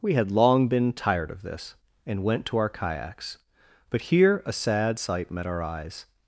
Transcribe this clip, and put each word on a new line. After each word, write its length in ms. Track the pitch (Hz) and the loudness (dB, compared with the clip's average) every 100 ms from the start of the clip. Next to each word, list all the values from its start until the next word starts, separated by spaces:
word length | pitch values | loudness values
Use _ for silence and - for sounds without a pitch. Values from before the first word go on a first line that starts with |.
We 140 | 214 | 2
had 160 | 139 98 | 2 2
long 360 | 101 120 131 127 | 4 6 6 4
been 260 | 123 123 | 2 2
tired 360 | 120 110 90 78 | 0 0 0 -2
of 140 | 85 | -8
this, 320 | 92 78 - - _ _ - | -10 -10 -12 -20 _ _ -8
and 160 | 101 | -4
went 240 | 98 117 - | -2 -2 -2
to 100 | 113 | -2
our 120 | 107 | -2
kayaks. 680 | - 90 76 57 - - - _ _ _ _ _ | -4 -6 -6 -8 -12 -16 -16 _ _ _ _ _
But 120 | 120 | -6
here 380 | - 170 190 202 | 2 4 6 4
a 80 | - | -4
sad 460 | - - 107 110 113 | -4 0 2 0 -2
sight 320 | - 90 87 | -4 -4 -4
met 180 | 90 87 | -6 -4
our 140 | 87 | -4
eyes. 440 | 80 80 78 - - _ | -4 -6 -10 -14 -20 _